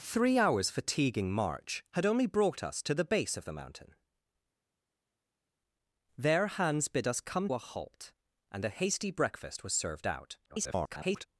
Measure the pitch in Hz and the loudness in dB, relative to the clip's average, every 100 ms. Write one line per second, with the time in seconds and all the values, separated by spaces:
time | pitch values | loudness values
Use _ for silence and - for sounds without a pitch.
0 | - 226 247 254 202 110 92 - - - | 0 2 6 6 6 4 2 0 -2 2
1 | 135 107 92 101 95 71 - - _ 185 | 2 4 0 0 0 -2 -8 -10 _ 0
2 | 196 233 240 208 196 - 80 - - 151 | 2 4 2 4 4 2 -6 -6 -2 0
3 | 165 214 117 - 90 76 65 - - _ | 2 0 0 -4 -6 -8 -10 -16 -20 _
4 | _ _ _ _ _ _ _ _ _ _ | _ _ _ _ _ _ _ _ _ _
5 | _ _ _ _ _ _ _ _ _ _ | _ _ _ _ _ _ _ _ _ _
6 | _ - 143 165 202 - 170 147 147 139 | _ -4 0 2 0 0 0 0 0 -2
7 | 120 120 - 185 202 123 - 98 73 _ | 0 -2 -4 -4 -2 -4 -6 -10 -10 _
8 | - _ _ _ _ 101 104 - 190 - | -20 _ _ _ _ -4 -4 -2 -2 0
9 | 202 165 131 - - - - - 85 78 | -4 0 -2 -2 -12 -10 -4 -2 -2 -2
10 | 101 69 69 - _ 220 - 190 151 - | -4 -4 -8 -18 _ -6 -2 -2 -2 -4
11 | 185 196 - | -2 -2 -6